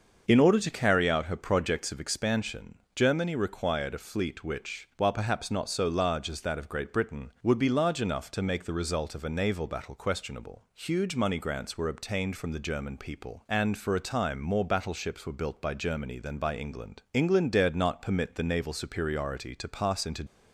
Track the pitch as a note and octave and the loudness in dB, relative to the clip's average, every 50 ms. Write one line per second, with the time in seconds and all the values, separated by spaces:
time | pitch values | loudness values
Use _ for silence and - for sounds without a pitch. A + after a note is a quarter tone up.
0 | _ _ _ _ _ - A#2 B2+ C#3+ F3 G3+ A3 G3 E3 - - B2 G#2+ F#2+ F#2 | _ _ _ _ _ 8 8 10 10 10 8 6 2 -2 -4 2 4 6 6 6
1 | F2 F2 E2 D#2+ D#2 E2 F2+ D#2 - - G2+ F2+ E2+ - E2+ D#2 - - - C#2 | 6 4 4 2 2 -2 -6 -6 0 2 2 2 4 2 0 0 -2 -8 -8 -8
2 | - - - - - A2 A2+ A2 G#2+ - - A2 - - - - _ _ _ - | -6 -6 -4 -2 0 0 0 0 0 -4 -8 -10 -12 -16 -18 -20 _ _ _ 4
3 | B2 C3 C#3+ D#3+ F3 F3 D#3+ B2+ G2+ F#2 - - - F2+ E2 D2+ C#2+ C#2 - - | 4 4 4 2 0 -2 0 0 0 -2 -2 -2 0 0 2 2 0 -2 -4 -8
4 | - - - G#2+ F#2+ D2+ - - - D#2+ D2 C2 - - - - - _ _ - | -10 -4 -2 0 0 0 -2 -6 -6 -4 -4 -4 -6 -10 -12 -12 -14 _ _ 2
5 | G2+ G2+ G2+ A#2 G#2 A2+ A2 - - - G#2 F#2+ - - - - F#2+ E2+ E2 F#2 | 2 2 2 2 0 0 -2 -2 -2 -4 -2 -2 -2 -2 -2 0 0 2 2 2
6 | F#2 F2+ E2 D#2 C#2 - D#2 - - F2 D#2 D2 D2 - - D2 C#2+ C#2 - A2+ | 2 2 0 0 -4 -6 -8 -4 -4 -4 -4 -4 -6 -6 -6 -6 -6 -2 -2 -2
7 | A2 - D2+ C#2+ C2 C2 - _ - A2+ B2 A2+ C3+ C3 B2 C#3+ D#3+ F3 D#3+ - | -2 -2 -6 -12 -12 -12 -16 _ 2 2 4 4 4 2 2 2 2 2 0 0
8 | A#2 F#2 D2 C2+ - - - - F#2+ F#2+ F2+ F2 - - E2+ E2+ E2+ D#2+ F2 D#2+ | 0 0 -2 -2 -4 -6 -4 -2 0 0 0 -2 -2 -4 -2 -2 0 0 0 0
9 | D2+ D2 - C#2+ D#2 D#2 D#2 F2 F#2+ G#2 G2+ F2 D#2+ C#2+ - C2 - - D2 - | 0 -2 -6 -6 -6 -4 -2 0 0 0 0 0 -2 -4 -4 -8 -8 -10 -16 -4
10 | - G2 F#2 - - - C#2 A#1+ A1+ G1+ G1+ - _ _ _ - - - E3 F3+ | -2 -2 -2 0 -4 -10 -10 -10 -12 -14 -16 -18 _ _ _ -12 -4 -2 0 0
11 | G3 F#3 E3+ B2+ G#2+ G2 F2+ E2 - D#2+ D2 C2+ A#1+ - - - E2 D#2+ C#2+ - | 0 0 0 2 2 2 2 0 -2 -2 -4 -4 -6 -8 -6 -2 -2 -2 -2 -6
12 | - - G#2 F#2+ F#2+ F#2+ F#2 - - E2+ D#2+ D2+ C#2+ E2 D#2 C#2+ C#2 C#2+ C2+ B1+ | -6 -4 -2 -2 0 -2 -4 -4 -6 -4 -4 -4 -4 -4 -4 -4 -4 -6 -8 -8
13 | - - D2 - - A#1 A#1 - _ - G#2+ G#2+ G#2+ G#2+ G2+ - - G#2 F#2+ F#2 | -8 -10 -10 -10 -10 -12 -12 -14 _ 0 2 2 2 2 0 -2 0 0 0 0
14 | - - - B2 G2+ D#2 C#2 C2+ C#2 E2+ G2+ G#2 G2 E2+ G2+ F#2 - G2 E2+ - | 0 -2 -2 0 0 0 -2 -2 -2 0 2 2 2 2 0 0 0 -4 -6 -4
15 | - E2 D2+ - - E2+ D2 C#2+ D#2+ D2 C#2 _ - D2 C#2+ C#2+ - E2+ D#2+ D2+ | -4 -6 -6 -6 -8 -10 -4 -2 -4 -4 -4 _ -4 -4 -4 -2 -2 -2 -2 -2
16 | C#2 B1+ B1 B1 A#1 C#2+ D2 C#2+ D2+ D2+ D2 A#1+ D2 D2 - A#1+ A1+ G1+ G1+ - | -4 -6 -8 -8 -8 -8 -6 -2 -2 -2 -2 -4 -6 -8 -8 -10 -12 -12 -14 -20
17 | _ _ - B2 D#3 F3 F#3+ F#3+ F3 B2+ G#2+ G2+ F#2 F2 D#2 F2+ F2+ F2 - - | _ _ 0 0 4 4 4 4 4 4 4 6 4 6 4 4 2 2 2 0
18 | - - G2 F2+ D#2+ - - - E2+ E2+ E2+ E2+ D#2+ D#2 D2+ - - D2+ - F2 | -2 0 0 0 0 -2 -2 -2 0 2 2 0 0 -2 -6 -6 -8 -6 -4 -2
19 | E2 D#2 D2+ D2 C#2+ C#2 C2+ C2 - B1+ B1+ _ - - - - G#2 G2 F#2+ - | 0 0 0 0 -2 -4 -6 -6 -8 -12 -10 _ -12 -12 -6 -2 -2 0 0 -2
20 | - D#2+ D#2+ - D#2 - _ _ _ _ | -2 -6 -6 -6 -8 -12 _ _ _ _